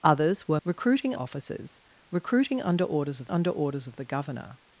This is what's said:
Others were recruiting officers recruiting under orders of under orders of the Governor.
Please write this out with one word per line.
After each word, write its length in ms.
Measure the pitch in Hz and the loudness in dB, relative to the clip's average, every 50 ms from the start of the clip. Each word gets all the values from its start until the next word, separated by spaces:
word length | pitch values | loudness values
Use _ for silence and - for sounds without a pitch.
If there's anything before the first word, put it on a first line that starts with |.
| - | 8
Others 440 | 160 151 135 151 165 196 - - | 6 6 6 4 2 0 0 0
were 120 | - 156 151 _ | 0 0 0 _
recruiting 500 | 170 175 - - 240 262 269 - 262 247 | -2 -4 0 2 2 2 4 2 -2 -4
officers 680 | - - - - 143 - - - - - 139 - - _ _ _ - _ _ | -4 -6 -6 -8 -10 -8 -8 -8 -8 -10 -12 -16 -18 _ _ _ -20 _ _
recruiting 500 | 180 175 - - 240 247 269 - 269 254 | -4 -4 0 2 2 2 2 2 0 0
under 220 | - 175 175 175 185 | 2 2 2 2 2
orders 340 | - - 151 143 143 139 123 | 2 0 0 0 -2 -4 -6
of 120 | 127 | -6
under 220 | - 185 170 170 180 | -2 0 2 2 2
orders 340 | - - 151 143 143 139 127 | 0 0 0 0 -2 -4 -8
of 120 | 127 117 | -10 -12
the 80 | - 131 | -12 -8
Governor. 520 | - 139 139 143 - 127 120 - - 123 - _ _ _ _ | -4 -4 -4 -4 -4 -8 -8 -10 -12 -16 -20 _ _ _ _